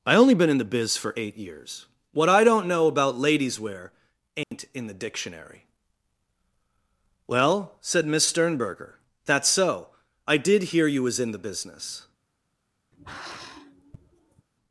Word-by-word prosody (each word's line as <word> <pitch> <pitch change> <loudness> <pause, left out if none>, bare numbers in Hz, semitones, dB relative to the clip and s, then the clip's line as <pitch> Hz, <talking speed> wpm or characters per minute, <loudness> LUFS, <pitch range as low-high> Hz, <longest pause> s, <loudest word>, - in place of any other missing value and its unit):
I - - +4
only 250 +4 +8
been 175 -8 +3
in 145 - +2
the 125 - -2
biz 115 -1 -1
for - - -7
eight 110 -2 -7
years. 105 -4 -15 0.3
What 160 +3 +2
I 200 +4 +7
don't 220 -6 +4
know 165 -2 +2
about 135 -4 0
ladies' 140 -5 0
wear 100 -4 -12 0.4
ain't - - -9
in 125 -4 -10
the 105 - -14
dictionary." 95 - -11 1.6
"Well," 170 +11 0
said 170 -3 0
Miss 155 0 +3
Sternberger, 160 -4 -2 0.2
"that's - - +3
so; - - +1 0.4
I 150 - +3
did 185 +4 +1
hear 165 -2 +2
you 140 -3 -1
was 125 0 -2
in 120 -3 -4
the 105 - -14
business." - - -10
150 Hz, 140 wpm, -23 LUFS, 120-170 Hz, 1.6 s, only